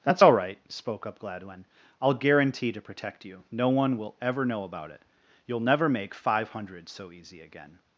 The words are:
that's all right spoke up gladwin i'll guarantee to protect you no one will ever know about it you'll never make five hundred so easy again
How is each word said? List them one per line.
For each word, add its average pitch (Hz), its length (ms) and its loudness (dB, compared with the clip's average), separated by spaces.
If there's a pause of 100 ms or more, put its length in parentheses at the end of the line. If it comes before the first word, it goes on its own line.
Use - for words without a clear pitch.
that's 180 200 6
all 175 120 12
right 95 260 0 (100)
spoke - 380 -10
up 104 120 -12
gladwin 92 460 -12 (360)
i'll 139 120 4
guarantee 135 600 2
to 107 80 -10
protect - 440 -12
you 92 260 -18
no 120 180 0
one 131 280 2
will 107 240 -10
ever 127 240 -2
know 113 180 -2
about 85 280 -10
it - 120 -20 (440)
you'll 120 140 -6
never 147 280 2
make 104 260 -2
five 110 360 -2
hundred 92 380 -14
so 95 220 -16
easy 87 300 -20
again 78 380 -20 (180)